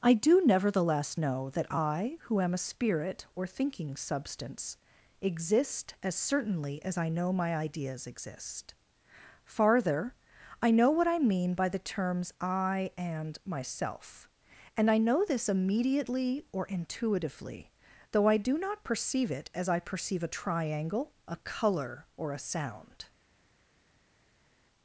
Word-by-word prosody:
I 245 Hz, 0 st, +9 dB
do 310 Hz, -, +7 dB
nevertheless 185 Hz, -, +4 dB
know 135 Hz, -4 st, -1 dB
that 165 Hz, +4 st, -2 dB
I, 165 Hz, -, -1 dB
who 210 Hz, -5 st, +1 dB
am 180 Hz, 0 st, +1 dB
a 180 Hz, -, -1 dB
spirit 190 Hz, -6 st, -1 dB
or 185 Hz, +1 st, -4 dB
thinking 185 Hz, -, -4 dB
substance, 140 Hz, -1 st, -6 dB, 0.5 s
exist 195 Hz, -, 0 dB
as 190 Hz, -3 st, -1 dB
certainly 175 Hz, -, -1 dB
as 185 Hz, -1 st, -3 dB
I 165 Hz, -1 st, 0 dB
know 175 Hz, +3 st, 0 dB
my 170 Hz, -3 st, 0 dB
ideas 145 Hz, -5 st, -5 dB
exist. 125 Hz, -, -10 dB, 0.7 s
Farther, 215 Hz, -, +3 dB, 0.5 s
I 235 Hz, -, +5 dB
know 230 Hz, +3 st, +8 dB
what 340 Hz, +3 st, +4 dB
I 340 Hz, 0 st, +3 dB
mean 185 Hz, -, +3 dB
by 185 Hz, 0 st, +1 dB
the 195 Hz, -, -2 dB
terms 180 Hz, -2 st, -3 dB
I 190 Hz, 0 st, 0 dB
AND 155 Hz, -3 st, -5 dB
MYSELF; 135 Hz, -9 st, -6 dB, 0.5 s
and 220 Hz, 0 st, +5 dB
I 220 Hz, -, +6 dB
know 240 Hz, -, +4 dB
this 255 Hz, -, 0 dB
immediately 250 Hz, +7 st, +1 dB
or 190 Hz, -1 st, -3 dB
intuitively, 185 Hz, -, -4 dB, 0.4 s
though 210 Hz, 0 st, +5 dB
I 215 Hz, -, +7 dB
do 255 Hz, +7 st, +1 dB
not 410 Hz, +3 st, -4 dB
perceive 245 Hz, +1 st, 0 dB
it 135 Hz, -, -6 dB
as 180 Hz, +2 st, -2 dB
I 170 Hz, 0 st, +3 dB
perceive 180 Hz, 0 st, -4 dB
a 165 Hz, -, -4 dB
triangle, 165 Hz, -, -2 dB
a 170 Hz, +1 st, -8 dB
colour, 145 Hz, -, -2 dB
or 150 Hz, -3 st, -4 dB
a -, -, -6 dB
sound. 140 Hz, -6 st, -6 dB
185 Hz, 140 wpm, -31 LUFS, 160-230 Hz, 0.7 s, I